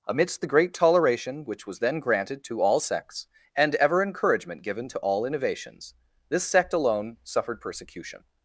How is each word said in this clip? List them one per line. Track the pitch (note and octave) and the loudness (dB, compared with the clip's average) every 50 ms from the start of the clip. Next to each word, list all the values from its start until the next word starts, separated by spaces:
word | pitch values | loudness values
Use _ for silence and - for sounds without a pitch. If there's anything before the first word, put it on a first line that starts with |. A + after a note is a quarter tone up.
| _ | _
Amidst | - G#2+ C3+ F3 F3+ - - | -2 0 0 0 0 0 -8
the | - | -4
great | C#3 C3+ D3+ F3 F3+ F3+ | 2 4 4 4 2 0
toleration | - F3 E3 E3+ F3+ D#3+ C3 A#2+ A2+ - B2+ C3+ D3+ D3+ | 4 4 6 6 6 6 4 2 2 -4 -8 -10 -8 -8
which | A#2 G#2 - - | -8 -8 -8 -8
was | G#2 F#2 - | -12 -4 -2
then | A#2 A#2+ D3+ D#3+ | 0 0 0 -2
granted | - B2 A2 G2 G2 - C#3 C#3 - | 0 2 2 2 2 -4 -8 -12 -10
to | - A#2 A2 | -8 -2 2
all | F2+ G2 A2+ D3+ | 2 4 4 2
sects, | - - - E2+ - - - - - _ _ _ _ _ _ | 0 -2 -4 -4 -6 -10 -16 -16 -16 _ _ _ _ _ _
and | - D3 D3+ C#3+ | 2 2 2 4
ever | D3 C#3+ D3 E3+ F#3 | 2 2 4 4 2
encouragement | G3 G3+ F#3+ - - F#3+ B2 G2 - F2 F2 D2 | 0 -2 -4 0 2 2 2 0 -2 -8 -12 -8
given | F2+ G#2 G2 A2 B2 C3+ | -6 -6 -6 -6 -8 -8
to | - - | -8 -4
all | - G2 G2 G2+ A2+ | -2 0 0 0 -2
innovations, | C3 D3+ C#3+ C3 G#2+ E2+ - - - - - - - _ _ _ _ _ _ _ _ | -4 -4 -2 -2 -4 -4 -4 -10 -18 -18 -20 -20 -20 _ _ _ _ _ _ _ _
this | D3+ F3 - | -4 -4 -2
sect | - - F#3 F3+ F3+ | 4 2 2 2 4
alone | - E3+ C#3+ A#2+ G#2+ G#2 G#2 A2+ A#2 _ _ | -2 0 2 2 2 0 -2 -6 -12 _ _
suffered | - - A#2+ - - A#2 G#2 | -2 -2 -2 -2 -2 -8 -8
persecution. | - G2 E2+ - F#2+ - - F2 D#2+ - - - _ _ _ _ | -8 -10 -10 -10 -16 -14 -14 -14 -14 -12 -16 -16 _ _ _ _